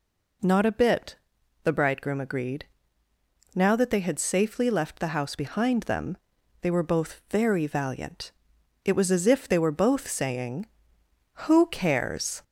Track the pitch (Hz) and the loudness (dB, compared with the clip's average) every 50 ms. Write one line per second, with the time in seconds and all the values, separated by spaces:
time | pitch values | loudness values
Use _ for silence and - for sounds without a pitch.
0 | _ _ _ _ _ _ _ _ - 180 185 196 202 226 214 - 240 233 190 - | _ _ _ _ _ _ _ _ 2 4 4 4 4 2 2 2 4 4 4 2
1 | - - - _ _ _ _ _ _ _ _ _ _ 160 147 160 147 139 135 - | -2 -12 -20 _ _ _ _ _ _ _ _ _ _ -2 0 2 0 0 0 -2
2 | - 143 139 139 135 131 - 135 123 127 131 156 - _ _ _ _ _ _ _ | -4 -6 -6 -6 -6 -6 -6 -6 -4 -4 -6 -8 -10 _ _ _ _ _ _ _
3 | _ _ _ _ _ _ _ _ _ _ _ 185 185 196 220 226 254 240 220 208 | _ _ _ _ _ _ _ _ _ _ _ 2 4 4 4 2 2 0 0 -2
4 | 175 185 151 - - - - 180 214 220 - - 247 247 220 170 156 - - - | -2 -2 -4 -4 -4 0 2 2 0 0 0 -2 0 0 2 0 -2 -4 -6 -6
5 | 180 165 156 151 143 139 - - 143 135 - 208 233 254 254 226 - - 107 78 | -6 -4 -2 -4 -4 -4 -6 -8 -8 -6 -2 -2 0 0 0 0 -2 -2 -4 -4
6 | 76 - 180 _ _ _ _ _ _ _ _ _ - 175 170 175 165 - 170 165 | -4 -6 -8 _ _ _ _ _ _ _ _ _ -4 0 0 0 0 2 0 0
7 | 160 - - - _ _ - 208 233 233 202 175 151 143 - 147 139 131 123 - | 0 -4 -10 -20 _ _ -2 0 2 2 0 0 -2 -2 -2 -4 -4 -4 -6 -8
8 | 73 - 170 _ - - _ _ _ _ _ _ _ _ _ _ _ 202 185 196 | -10 -12 -12 _ -16 -18 _ _ _ _ _ _ _ _ _ _ _ 0 0 0
9 | 196 180 185 180 175 220 269 262 - - 185 170 160 160 147 147 185 240 277 262 | 2 2 2 2 4 4 4 4 2 0 0 2 2 0 2 2 2 2 2 0
10 | - - - - 147 131 123 123 127 120 123 156 214 _ _ _ _ _ _ _ | -4 -8 -6 -4 -4 -4 -4 -6 -6 -6 -8 -8 -10 _ _ _ _ _ _ _
11 | _ _ _ _ _ _ _ - - - 311 330 339 339 - - 185 165 139 123 | _ _ _ _ _ _ _ -12 0 4 6 6 6 4 0 -2 0 0 0 0
12 | - - - 76 - - - - _ _ | -2 -4 -6 -6 -6 -8 -8 -10 _ _